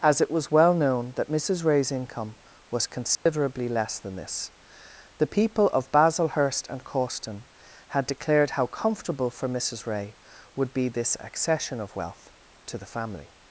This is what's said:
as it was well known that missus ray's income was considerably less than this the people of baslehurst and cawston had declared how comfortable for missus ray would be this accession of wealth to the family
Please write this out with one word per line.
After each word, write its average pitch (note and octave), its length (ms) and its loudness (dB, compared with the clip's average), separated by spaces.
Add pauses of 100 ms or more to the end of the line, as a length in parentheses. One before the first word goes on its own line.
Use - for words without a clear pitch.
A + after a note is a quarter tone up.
as D3+ 160 6
it - 120 2
was D#3 180 0
well D#3+ 240 8
known B2+ 420 2
that - 140 -2
missus E3 340 -2
ray's D3 280 2
income B2 440 -6 (360)
was A#2+ 160 -2
considerably C3 800 -2
less A2+ 300 -2
than F#2+ 160 -8
this - 340 -8 (720)
the D3+ 80 2
people G#3+ 420 2
of - 220 0
baslehurst D3+ 800 2
and - 140 -10
cawston A#2+ 600 -6 (460)
had C#3 180 0
declared D3 440 2
how C3 140 0
comfortable C#3+ 640 -2
for - 180 -4
missus B2 380 -4
ray G#2+ 300 -4 (400)
would C3+ 180 -2
be B2+ 160 0
this A#2+ 300 -2
accession - 600 -4
of G#2 160 -8
wealth F#2+ 360 -8 (340)
to - 140 -8
the G2 80 -12
family A2+ 460 -8 (160)